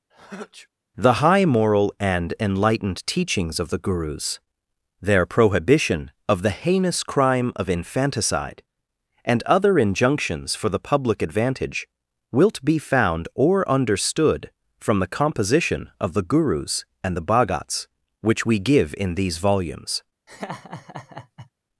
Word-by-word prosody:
The 125 -2 +4
high 185 +6 +6
moral 110 - +3
and 90 -4 -1
enlightened 100 -2 0
teachings 100 - -2
of - - -3
the - - -3
Gurus, 85 -6 -4 0.6
their 95 -3 +3
prohibition 110 - +2 0.2
of 105 -4 +1
the 110 - +1
heinous 175 - 0
crime 130 -3 +1
of 100 -1 -4
infanticide, 110 +7 -2 0.6
and 120 -1 +1
other 195 +1 +4
injunctions 105 - +1
for - - -3
the - - -3
public 130 -7 -1
advantage 115 - -3 0.5
wilt 195 - +3
be 155 +1 +2
found 100 - 0
or 190 -3 +2
understood 125 -9 +1 0.3
from 100 - 0
the 95 - -1
composition 145 - 0
of - - -3
the 105 - -1
Gurus 135 - 0 0.2
and 90 -2 -3
the 85 -3 -7
Bhagats - - 0 0.3
which 110 +2 +1
we 115 -1 +2
give 100 - +2
in 95 -4 -4
these 95 -4 -2
volumes. 95 -7 -2
110 Hz, 120 wpm, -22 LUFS, 95-135 Hz, 0.6 s, high